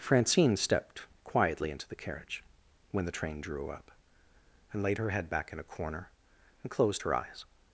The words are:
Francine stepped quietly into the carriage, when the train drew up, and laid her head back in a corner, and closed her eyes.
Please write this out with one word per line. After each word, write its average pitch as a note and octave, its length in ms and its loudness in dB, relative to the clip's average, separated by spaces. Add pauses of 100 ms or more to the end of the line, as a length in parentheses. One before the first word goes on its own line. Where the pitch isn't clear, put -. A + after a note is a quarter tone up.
Francine B2 560 6
stepped - 460 0 (200)
quietly E2 460 0
into C#2+ 180 -10
the - 80 -10
carriage, - 480 -10 (460)
when F#2+ 160 -2
the E2+ 60 -4
train D#2 280 -6
drew D2 300 -6
up, - 220 -12 (840)
and G#2 80 -2
laid G2+ 160 2
her G#2+ 140 -2
head F2+ 180 -2
back D#2 240 -4
in D#2 60 -8
a D2+ 40 -10
corner, D#2+ 460 -8 (540)
and - 80 -8
closed G#2+ 320 2
her D#2+ 120 0
eyes. - 320 -4 (280)